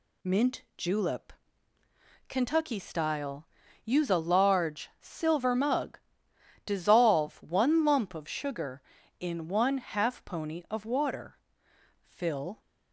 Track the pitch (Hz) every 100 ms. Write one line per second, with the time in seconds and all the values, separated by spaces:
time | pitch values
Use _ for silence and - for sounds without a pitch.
0 | _ _ 180 190 247 - _ _ 170 214
1 | 180 123 - - _ _ _ _ _ _
2 | _ _ _ 262 247 320 311 214 - 180
3 | 156 151 143 139 - _ _ _ - 269
4 | 277 175 165 180 202 190 165 147 - _
5 | - - 320 311 254 247 285 202 127 -
6 | _ _ _ _ _ _ - 202 175 220
7 | 240 170 151 - 147 175 262 330 302 285
8 | 208 160 147 - 285 214 143 131 _ _
9 | _ _ 175 170 160 202 254 277 - 208
10 | 226 - - 170 156 165 - 214 208 262
11 | 294 120 120 _ _ _ _ _ _ _
12 | _ - 175 143 151 220 _ _ _